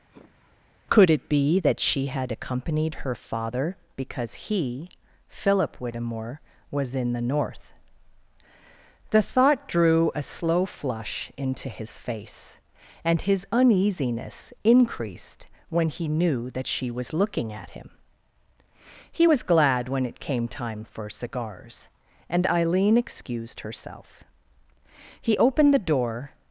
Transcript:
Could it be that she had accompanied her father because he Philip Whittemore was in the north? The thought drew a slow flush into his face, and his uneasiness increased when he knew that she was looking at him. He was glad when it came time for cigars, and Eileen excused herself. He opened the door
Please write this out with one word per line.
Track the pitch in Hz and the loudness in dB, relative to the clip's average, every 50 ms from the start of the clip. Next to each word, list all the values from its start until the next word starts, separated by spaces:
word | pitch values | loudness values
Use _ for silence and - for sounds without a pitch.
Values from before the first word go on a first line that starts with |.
| _ _ _ - - _ _ _ _ _ _ _ _ _ _ _ _ - | _ _ _ -20 -20 _ _ _ _ _ _ _ _ _ _ _ _ 4
Could | - 220 196 165 | 6 8 8 8
it | 160 135 _ | 6 2 _
be | _ 151 143 139 143 165 190 | _ 2 2 4 4 2 4
that | 170 143 120 - | 2 2 0 2
she | - - - 143 135 | 0 -2 0 -2 -2
had | 139 131 139 131 123 | -4 -4 -6 -4 -4
accompanied | 113 - - - 127 127 - - 151 156 156 160 156 | -6 -8 -6 -4 -4 -4 -2 -2 -2 0 -2 -2 -4
her | - - 139 120 | -4 -4 -4 -6
father | - - - - 113 113 113 113 123 139 170 196 - _ _ _ | -6 -8 -6 -6 -4 -4 -2 -2 -2 -2 -2 -4 -8 _ _ _
because | - 131 - - 135 120 113 - | -8 -8 -6 -4 -6 -6 -6 -8
he | - - - 214 196 147 123 120 131 165 - - _ _ _ _ _ _ | -14 -6 -4 -2 -2 -2 -2 -4 -8 -10 -14 -16 _ _ _ _ _ _
Philip | _ - - - 202 202 196 165 - - - | _ -18 -2 0 2 2 2 2 -2 -4 -8
Whittemore | 123 120 113 120 120 117 117 113 110 113 139 - - _ _ _ _ _ | -8 -6 -4 -4 -4 -4 -4 -6 -6 -8 -10 -12 -14 _ _ _ _ _
was | - 143 139 123 127 | -4 -4 -4 -2 -2
in | 131 123 120 | -2 -2 0
the | 120 120 | -2 0
north? | 120 120 139 151 127 - - - - - - - - - - - - - - - _ _ _ _ _ _ _ - - - - - - _ _ _ _ - | -2 0 0 0 -2 -2 -6 -12 -16 -18 -20 -20 -20 -20 -20 -20 -20 -20 -20 -20 _ _ _ _ _ _ _ -20 -20 -20 -20 -20 -20 _ _ _ _ 2
The | - 214 | 2 2
thought | 202 - - 254 254 277 294 233 - | 2 4 2 4 4 4 4 2 -2
drew | - - 175 170 165 165 165 165 165 - | -2 2 4 4 6 6 4 2 2 0
a | 143 139 | -2 -6
slow | - - - 175 165 165 180 185 | -6 -6 -4 0 0 2 2 0
flush | - - - - 135 113 110 110 - - - - - - | -2 -6 -6 -4 -4 -4 -4 -6 -8 -8 -8 -10 -12 -8
into | - 139 131 131 - - 131 | -4 -4 -2 -2 -4 -6 -10
his | 101 - 110 - - - | -8 -8 -10 -8 -10 -10
face, | - - 117 107 104 - - - - - - - _ _ _ _ - - - - - | -6 -6 -6 -6 -8 -10 -12 -12 -12 -14 -16 -18 _ _ _ _ -20 -20 -20 -4 0
and | 170 170 165 | 0 0 0
his | - 202 196 185 - _ | 2 0 0 0 0 _
uneasiness | - 240 262 254 214 180 196 208 185 - 139 - 240 - - - - - - - - _ _ | 2 4 6 6 6 6 4 2 0 0 -2 -2 -2 -4 -6 -8 -12 -12 -14 -16 -20 _ _
increased | 220 240 254 247 220 - - 117 104 90 - - - - _ - - - _ _ _ | 6 6 6 6 4 0 -6 -6 -8 -8 -12 -14 -16 -16 _ -20 -20 -20 _ _ _
when | 160 170 165 160 | 0 0 0 0
he | - - 170 | -2 -2 -2
knew | 147 151 156 175 175 139 120 117 127 | 0 2 2 2 2 2 0 -4 -6
that | 120 131 131 | -6 -6 -4
she | - - - 135 123 | -4 -4 -4 -4 -4
was | 117 123 123 - - | -4 -4 -6 -4 0
looking | 160 196 220 - - 117 110 107 | 0 0 0 0 -4 -4 -4 -8
at | 104 - - | -10 -14 -14
him. | - 57 - - _ _ _ _ _ _ _ _ _ _ _ _ _ _ _ _ _ _ - - - - - _ | -14 -16 -16 -16 _ _ _ _ _ _ _ _ _ _ _ _ _ _ _ _ _ _ -20 -20 -20 -20 -20 _
He | - - 330 | 0 4 4
was | 330 311 247 | 4 4 2
glad | - - 170 165 151 139 127 123 120 120 | 2 2 4 4 6 4 2 0 -2 -2
when | 131 135 127 | -2 -2 -2
it | 120 - - | -2 -4 -8
came | - - 131 120 117 | -6 -2 -2 -2 -2
time | 117 - - 127 113 110 107 107 | -4 -4 -6 -6 -6 -6 -8 -12
for | - _ - 107 104 | -12 _ -10 -8 -8
cigars, | - - - 117 - 127 117 110 95 - - 117 - - - - _ _ _ _ _ _ _ _ | -8 -10 -10 -6 -6 -6 -6 -6 -10 -14 -14 -14 -14 -16 -16 -20 _ _ _ _ _ _ _ _
and | - 180 175 | -2 0 2
Eileen | - 175 170 170 165 170 185 196 208 220 | 2 2 2 2 2 2 2 4 4 4
excused | 240 240 - - - - - 120 117 113 113 - - | 4 2 0 -10 -12 -8 -6 -6 -6 -6 -8 -12 -12
herself. | - 110 113 - - - 92 - - - - - - _ _ _ _ _ _ _ _ _ _ _ _ _ - - - - - - | -10 -10 -10 -10 -10 -12 -12 -12 -16 -20 -20 -20 -20 _ _ _ _ _ _ _ _ _ _ _ _ _ -20 -20 -20 -20 -20 -6
He | - - 220 | 0 0 4
opened | - 220 269 - - 294 294 277 | 4 4 4 6 6 6 6 6
the | 269 | 4
door | 185 - 151 131 123 117 113 120 139 - _ _ _ _ | 2 2 0 0 0 -2 -4 -6 -10 -12 _ _ _ _